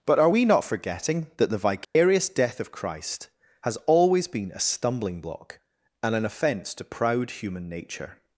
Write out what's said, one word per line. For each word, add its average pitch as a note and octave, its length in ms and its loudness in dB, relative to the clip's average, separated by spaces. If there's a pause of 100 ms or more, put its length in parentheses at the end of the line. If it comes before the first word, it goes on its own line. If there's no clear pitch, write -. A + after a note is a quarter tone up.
But C#3 140 4
are D#3 100 6
we A3+ 180 4
not G3+ 200 4
forgetting A#2 720 -4
that G#2+ 120 4
the G#2+ 80 -2
vicarious E3 720 2
death A#2+ 320 0
of G#2 100 -8
Christ - 580 -10 (340)
has A2+ 160 -4
always F3 500 4
been G2+ 240 -6
a - 80 -14
stumbling G#2+ 600 -4
block - 380 -12 (440)
and A2+ 120 0
an A2 100 0
offence G#2+ 500 -2
to - 100 -12
proud A#2+ 460 -2
human F2+ 380 -8
nature - 520 -12 (160)